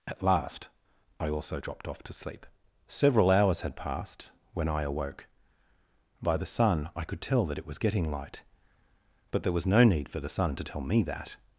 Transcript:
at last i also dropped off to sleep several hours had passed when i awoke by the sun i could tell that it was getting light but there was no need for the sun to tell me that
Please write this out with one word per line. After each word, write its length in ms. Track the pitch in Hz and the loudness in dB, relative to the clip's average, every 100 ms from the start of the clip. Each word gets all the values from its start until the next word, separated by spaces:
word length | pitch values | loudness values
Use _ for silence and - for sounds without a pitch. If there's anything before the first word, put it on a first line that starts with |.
| - | -12
at 160 | - | -2
last 460 | 95 90 67 - - _ _ _ _ _ | 2 2 0 -10 -14 _ _ _ _ _
i 100 | 76 | -2
also 300 | 76 - 73 | -2 -4 -8
dropped 300 | 69 - - | -6 -10 -10
off 160 | 71 | -10
to 100 | - | -12
sleep 340 | - - - - _ _ _ _ | -10 -10 -12 -20 _ _ _ _
several 440 | - 143 123 92 | 2 4 6 6
hours 300 | 95 101 90 | 6 6 2
had 140 | 73 | -4
passed 560 | - 76 71 98 - - _ _ | -6 -6 -6 -8 -12 -16 _ _
when 160 | - 78 | -4 -2
i 140 | 76 | 0
awoke 440 | 73 71 71 - - _ _ _ _ _ _ _ _ _ | -2 -4 -6 -8 -20 _ _ _ _ _ _ _ _ _
by 140 | 87 80 | -2 0
the 80 | |
sun 440 | - - 113 82 73 | -2 2 2 2 -2
i 100 | - | -6
could 160 | 82 90 | -6 -6
tell 240 | - 131 | 0 0
that 140 | 85 76 | 0 -4
it 80 | 76 | -6
was 120 | 73 | -2
getting 320 | 110 104 80 | 0 0 -2
light 320 | 73 69 - _ _ _ _ _ _ _ _ _ | -4 -8 -16 _ _ _ _ _ _ _ _ _
but 120 | 101 | -2
there 100 | 92 | 0
was 140 | 87 85 | 0 4
no 160 | 107 | 6
need 260 | 120 82 71 | 6 6 -2
for 100 | 80 | -6
the 100 | 71 | -4
sun 280 | - 85 | -2 -2
to 80 | 73 | -2
tell 200 | 78 76 | -6 -6
me 220 | 67 113 | 0 0
that 340 | 80 50 - - _ | 0 -6 -10 -16 _